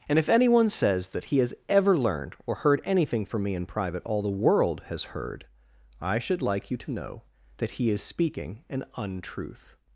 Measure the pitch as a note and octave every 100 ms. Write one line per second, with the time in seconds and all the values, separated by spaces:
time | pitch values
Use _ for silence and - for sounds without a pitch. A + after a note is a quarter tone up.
0 | - D3+ D3 A#3 B3 A#3 A3+ - A2 F#2
1 | F#2 F2+ - C3+ B2 - - G3 F#3+ E3+
2 | A#2 D#2 C#2 - - G#2 D3 C#3+ - F#3+
3 | D#3 A2+ G2+ A2 G2+ F#2 F2+ A2 F#2 E2+
4 | - G#2+ G2+ G2 B2 G3 G2 D2+ - E2
5 | - - A#1+ G1+ - _ _ _ _ -
6 | F2 A2 - F3+ B2 G2+ - B2 - A2+
7 | A#1 - _ _ _ - A2 - A#2 G#2
8 | - - D#3+ - D2+ G#2 _ C3+ - -
9 | G2+ F#2 - - D2 - - _ _